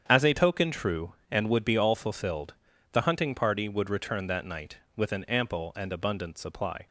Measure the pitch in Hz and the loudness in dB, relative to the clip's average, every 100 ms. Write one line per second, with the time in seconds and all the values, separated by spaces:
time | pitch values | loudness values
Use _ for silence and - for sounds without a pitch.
0 | - 127 151 143 180 - 165 - 101 82 | 6 6 6 6 4 4 -2 0 -2 -2
1 | 85 - _ 107 107 117 110 110 107 113 | -6 -12 _ -2 2 2 2 4 4 2
2 | 110 - 98 80 73 - _ _ _ 117 | -2 -4 -4 -4 -8 -14 _ _ _ 0
3 | 139 165 151 127 113 104 107 104 95 101 | 2 0 -2 0 0 2 -2 -2 0 -2
4 | - 107 92 92 92 82 76 - _ - | -2 -4 -2 -4 -4 -10 -10 -16 _ -4
5 | 107 98 - 123 117 85 82 107 95 87 | -2 -2 -2 -2 -2 -4 -6 -6 -6 -2
6 | 101 101 85 - 92 - 95 - - | -2 -2 -6 -8 -12 -6 -6 -6 -12